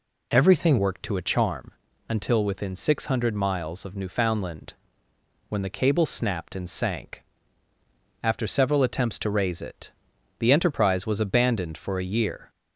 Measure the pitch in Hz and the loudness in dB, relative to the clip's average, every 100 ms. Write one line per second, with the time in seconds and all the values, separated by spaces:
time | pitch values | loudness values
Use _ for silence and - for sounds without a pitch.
0 | _ _ _ 123 165 185 170 123 98 - | _ _ _ 4 6 4 4 2 2 -2
1 | - 98 - - 104 73 - _ _ _ | -4 -2 0 0 0 -2 -12 _ _ _
2 | - 110 - 117 104 98 98 92 - 151 | -6 -4 2 2 2 -2 -6 -2 0 0
3 | - 131 117 104 98 92 80 87 95 98 | 0 0 0 0 -2 -2 -4 -6 -8 -6
4 | 92 - 113 110 92 80 - - _ _ | -4 -2 0 0 -2 -8 -14 -20 _ _
5 | _ _ _ _ _ 104 95 - 131 147 | _ _ _ _ _ -4 -4 0 2 2
6 | 160 - 110 85 - 92 90 - 110 82 | 0 0 -2 -2 -6 -8 -4 -2 -2 -4
7 | - - _ _ _ _ _ _ _ _ | -10 -20 _ _ _ _ _ _ _ _
8 | _ _ 113 - 107 - 131 147 127 - | _ _ -4 -2 -2 2 2 2 2 0
9 | 120 - 107 104 95 85 67 - - _ | -2 -2 -2 0 0 -2 -8 -12 -20 _
10 | _ _ _ _ 113 151 165 - 101 92 | _ _ _ _ 2 4 2 2 2 2
11 | 110 104 101 120 123 110 85 78 - 95 | -2 -2 2 2 2 0 -4 -6 -4 -4
12 | 92 110 104 - - _ _ | -2 0 -2 -4 -16 _ _